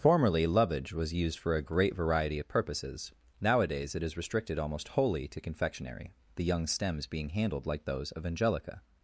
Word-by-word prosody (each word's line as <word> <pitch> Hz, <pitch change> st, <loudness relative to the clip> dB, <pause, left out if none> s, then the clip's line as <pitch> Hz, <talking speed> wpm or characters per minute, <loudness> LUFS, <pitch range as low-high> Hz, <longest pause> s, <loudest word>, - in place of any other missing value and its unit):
Formerly 120 Hz, -, +6 dB
lovage 110 Hz, +2 st, +3 dB
was 80 Hz, -1 st, -2 dB
used 85 Hz, -1 st, 0 dB
for 85 Hz, -1 st, 0 dB
a 80 Hz, -, +1 dB
great 90 Hz, +7 st, +2 dB
variety 80 Hz, -3 st, +1 dB
of 75 Hz, -, -6 dB
purposes, -, -, -2 dB, 0.3 s
nowadays 70 Hz, -1 st, +3 dB
it 85 Hz, -, -3 dB
is 80 Hz, -1 st, -3 dB
restricted 85 Hz, -1 st, -2 dB
almost 75 Hz, -1 st, -3 dB
wholly -, -, +1 dB
to -, -, -11 dB
confectionery, -, -, -5 dB, 0.2 s
the 90 Hz, -, -2 dB
young 85 Hz, -2 st, +1 dB
stems 80 Hz, -4 st, 0 dB
being 75 Hz, -1 st, -5 dB
handled 95 Hz, -5 st, -1 dB
like 75 Hz, 0 st, -3 dB
those 70 Hz, +1 st, -4 dB
of 80 Hz, +1 st, -9 dB
Angelica. 85 Hz, -1 st, 0 dB
80 Hz, 180 wpm, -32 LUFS, 75-90 Hz, 0.3 s, Formerly